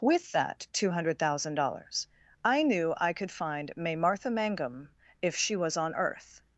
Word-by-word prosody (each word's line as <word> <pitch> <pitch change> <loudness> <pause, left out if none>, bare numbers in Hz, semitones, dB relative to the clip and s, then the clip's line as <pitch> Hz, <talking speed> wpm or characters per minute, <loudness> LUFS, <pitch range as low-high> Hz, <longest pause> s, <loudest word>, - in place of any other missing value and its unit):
With 335 +8 +3
that - - 0
two 200 - +3
hundred 170 -2 0
thousand 150 -1 +1
dollars 145 -2 -1 0.4
I 275 +5 +5
knew 180 - +3
I 170 0 +2
could 195 +2 -5
find 145 -3 -5
May 165 0 -2
Martha 185 +9 +2
Mangum 170 - -2 0.3
if 175 -3 +1
she 215 - +3
was 170 -3 0
on 160 0 0
earth. - - -3
170 Hz, 175 wpm, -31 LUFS, 155-205 Hz, 0.4 s, I